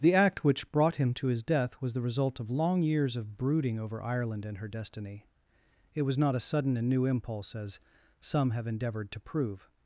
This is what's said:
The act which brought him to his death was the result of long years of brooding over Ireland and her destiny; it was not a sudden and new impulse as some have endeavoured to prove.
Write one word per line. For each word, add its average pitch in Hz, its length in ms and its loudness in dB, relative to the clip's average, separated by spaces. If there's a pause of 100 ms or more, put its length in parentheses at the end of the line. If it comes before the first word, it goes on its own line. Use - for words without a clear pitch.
The 170 140 6
act 190 280 4
which - 280 2
brought 156 240 2
him 123 200 2
to - 120 -2
his 120 160 0
death 135 360 0
was 123 140 -4
the 123 80 -2
result 127 380 0
of 110 100 -8
long 165 320 2
years 151 340 2
of 107 220 -8
brooding 131 420 0
over 110 220 -6
Ireland 113 440 -2
and 104 120 -6
her 107 100 -8
destiny; 104 600 -10 (680)
it 156 80 -2
was 135 160 0
not 143 180 4
a 120 40 0
sudden 135 360 0
and 117 140 0
new 131 160 2
impulse 117 500 -4
as 104 240 -8 (400)
some 139 320 0
have 113 140 -4
endeavoured 110 460 -4
to - 80 -10
prove. 113 500 -4 (160)